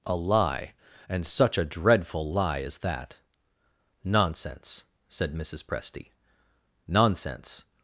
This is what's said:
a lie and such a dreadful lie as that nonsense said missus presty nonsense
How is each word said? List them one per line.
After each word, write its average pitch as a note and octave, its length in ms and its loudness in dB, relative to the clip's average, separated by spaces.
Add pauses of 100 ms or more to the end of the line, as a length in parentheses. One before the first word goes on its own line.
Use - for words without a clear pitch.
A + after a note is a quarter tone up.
a F#2 100 -2
lie F2 580 2 (340)
and F2+ 200 -4
such - 300 2
a F2+ 80 2
dreadful E2 680 2
lie E2 280 0
as C2+ 180 -8
that C2+ 400 -6 (840)
nonsense E2+ 800 0 (240)
said D#2 260 -4
missus D#2+ 260 -6
presty - 480 -8 (800)
nonsense F2 800 0 (180)